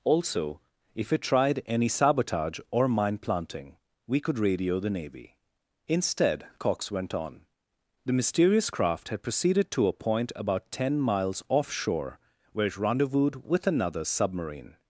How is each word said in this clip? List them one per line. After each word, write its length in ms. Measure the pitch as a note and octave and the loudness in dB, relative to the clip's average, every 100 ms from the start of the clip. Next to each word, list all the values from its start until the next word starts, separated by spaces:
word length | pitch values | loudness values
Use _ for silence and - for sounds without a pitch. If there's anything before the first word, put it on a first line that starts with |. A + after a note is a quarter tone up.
Also, 580 | C3 E3 E3+ G2 D2+ D2+ _ _ _ | 4 2 2 -4 -4 -8 _ _ _
if 180 | G#2+ G#2+ | -8 -2
it 80 | D#3 | -2
tried 400 | - C3 C3+ C3+ | 2 2 4 0
any 220 | - A#2 A#2 | -2 0 0
sabotage 720 | - C#3+ C#3+ A#2 E2+ D#2 - - | 2 4 4 0 -2 -2 -6 -4
or 160 | A#2 C3 | 0 2
mine 300 | A2 G#2 G#2 | 2 0 -2
planting, 600 | - F2+ E2+ D#2 C#2 - _ _ - | -2 -4 -4 -12 -14 -20 _ _ -4
we 140 | C#3 | -2
could 180 | C#3+ C3 | -2 0
radio 420 | G#2 F#2 F2+ F#2 | 2 2 0 0
the 100 | G2+ | 0
Navy." 480 | F#2+ D2 C2 A#1 _ _ _ _ _ - | -4 -6 -14 -20 _ _ _ _ _ -2
Instead, 600 | E3 F3 - C3 D2+ - _ | -2 0 2 2 2 -8 _
Cox 320 | A#2 F2+ - | -2 -2 -4
went 220 | G2 F#2 | -4 -4
on, 340 | F2+ D#2+ - _ _ _ _ _ _ - | -4 -6 -12 _ _ _ _ _ _ 0
the 40 | |
mysterious 580 | B2+ A#2+ - F3 G#3+ G#3 | 0 2 4 6 4 0
craft 400 | - F2+ E2 - | 0 0 0 -6
had 120 | G#2+ | -6
proceeded 480 | - - F3 F#3+ G3 | -4 0 2 2 0
to 160 | - G2 | 2 2
a 40 | |
point 380 | - A2+ A2 B2 - | 2 -2 0 -2 -4
about 340 | G2+ F#2+ _ | -2 -2 _
ten 300 | - C3 D3 | -4 -2 2
miles 420 | B2+ G2+ F#2+ F#2+ - | 2 2 0 -4 0
offshore 720 | C3+ C#3 - - E2 C2+ - _ _ _ | 0 0 -4 -2 -2 -4 -12 _ _ _
where 160 | G#2+ G#2 | -2 -2
it 100 | F#2+ | 0
rendezvoused 560 | G#2 B2+ C#3 C#3 C#3+ C3+ | 0 2 2 2 2 0
with 220 | - F3+ - | -2 0 2
another 380 | D3+ F2 D#2+ | 0 0 -2
submarine. 720 | D#2 - G2 F#2 D#2+ D2 A#1 D#2+ | -6 -2 -2 0 -6 -8 -14 -20